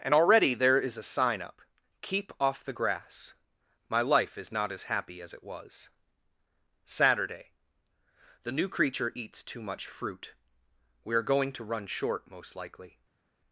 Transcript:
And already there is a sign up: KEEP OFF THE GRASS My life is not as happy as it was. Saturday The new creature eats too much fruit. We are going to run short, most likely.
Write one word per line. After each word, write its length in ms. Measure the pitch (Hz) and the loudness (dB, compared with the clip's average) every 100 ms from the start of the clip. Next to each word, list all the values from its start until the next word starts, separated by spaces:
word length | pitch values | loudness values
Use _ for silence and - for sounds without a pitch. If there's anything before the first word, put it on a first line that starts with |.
And 140 | 135 | 6
already 400 | 151 175 220 160 | 6 8 8 6
there 260 | 117 131 131 | 4 6 6
is 180 | 131 113 | 2 -4
a 60 | |
sign 380 | - - 127 104 | -4 2 2 0
up: 200 | 87 _ _ _ _ _ | -6 _ _ _ _ _
KEEP 300 | - - - - | -6 -6 -6 0
OFF 240 | 135 131 | 0 0
THE 100 | - | -10
GRASS 640 | 120 113 90 - - - - _ _ _ _ _ | -2 -2 -2 -8 -14 -14 -16 _ _ _ _ _
My 120 | 113 | 0
life 360 | 123 143 95 - | 4 4 2 -6
is 140 | 92 | -6
not 200 | 110 104 | -2 -2
as 220 | 95 - | -4 -4
happy 280 | 110 - 87 | -4 -4 -14
as 120 | 87 | -12
it 100 | - | -14
was. 460 | 98 87 - - - _ _ _ _ _ _ _ _ _ - | -12 -12 -12 -18 -20 _ _ _ _ _ _ _ _ _ -10
Saturday 640 | - 139 113 95 90 - _ _ _ _ _ _ _ - _ | 2 4 4 -2 -6 -16 _ _ _ _ _ _ _ -20 _
The 80 | 120 | -6
new 180 | 135 190 | -2 -2
creature 420 | 185 147 - 117 127 | 0 0 0 -4 -6
eats 260 | 110 - | -10 -10
too 200 | - 120 | -10 -8
much 260 | 104 92 - | -6 -6 -8
fruit. 480 | - 117 92 - _ _ _ _ _ _ _ | -8 -8 -8 -16 _ _ _ _ _ _ _
We 120 | 107 117 | 0 0
are 80 | |
going 280 | 113 139 135 | 4 2 2
to 100 | 131 | -4
run 240 | 110 113 101 | -6 -6 -4
short, 420 | - 127 101 - | -4 -2 -2 -6
most 260 | 92 - 95 | -14 -12 -10
likely. 440 | 90 - 92 _ _ _ _ _ _ | -12 -12 -18 _ _ _ _ _ _